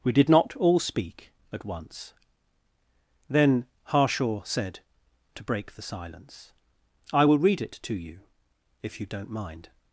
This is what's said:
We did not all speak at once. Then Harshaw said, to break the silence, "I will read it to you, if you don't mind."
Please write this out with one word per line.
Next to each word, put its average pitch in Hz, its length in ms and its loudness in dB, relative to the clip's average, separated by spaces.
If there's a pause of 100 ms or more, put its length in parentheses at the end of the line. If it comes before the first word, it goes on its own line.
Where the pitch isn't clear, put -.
We 127 80 0
did 139 180 4
not 160 260 4
all 175 240 4
speak - 520 -8 (220)
at 107 120 -12
once. 85 480 -12 (1160)
Then 135 360 4 (200)
Harshaw 127 580 0
said, 95 360 -6 (560)
to - 80 -16
break 104 300 -6
the - 80 -20
silence, 87 720 -14 (600)
"I 147 120 6
will 147 140 6
read 180 240 2
it - 220 -10
to - 100 -6
you, 85 280 -10 (600)
if - 180 -10
you 107 60 -6
don't 98 240 -10
mind." 90 400 -10 (240)